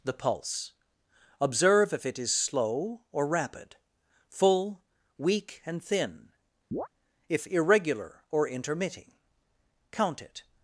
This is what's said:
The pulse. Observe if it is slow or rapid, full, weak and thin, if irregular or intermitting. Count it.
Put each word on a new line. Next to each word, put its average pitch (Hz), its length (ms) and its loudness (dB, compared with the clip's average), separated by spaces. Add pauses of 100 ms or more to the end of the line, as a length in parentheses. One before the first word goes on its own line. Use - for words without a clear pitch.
The 131 100 -4
pulse. - 600 -4 (640)
Observe 180 540 4
if 139 120 -8
it 131 120 -4
is 123 160 -2
slow 139 680 -2 (100)
or 143 160 0
rapid, 151 480 -4 (540)
full, 190 520 2 (360)
weak 190 480 -2
and 165 180 -6
thin, 120 460 -4 (1000)
if 160 200 -2
irregular 160 800 0
or 147 180 0
intermitting. 147 640 -6 (800)
Count 180 300 -2
it. - 220 -18 (200)